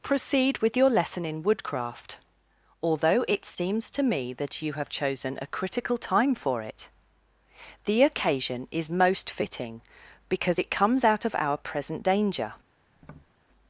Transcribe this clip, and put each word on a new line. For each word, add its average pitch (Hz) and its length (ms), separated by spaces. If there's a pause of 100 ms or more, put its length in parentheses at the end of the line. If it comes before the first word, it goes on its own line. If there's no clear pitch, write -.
Proceed 269 580
with 226 160
your 262 140
lesson 180 360
in 156 180
woodcraft, 135 720 (640)
although 165 460
it - 180
seems 202 460
to 285 120
me 139 300
that - 280
you 151 120
have 147 160
chosen 139 520
a 143 60
critical 233 520
time 240 340
for 123 300
it." - 260 (960)
"The 214 160
occasion 135 720
is 160 180
most 185 400
fitting, 113 520 (460)
because 180 320
it - 120
comes 247 340
out 214 220
of 214 80
our 147 240
present - 480
danger. 190 500 (1160)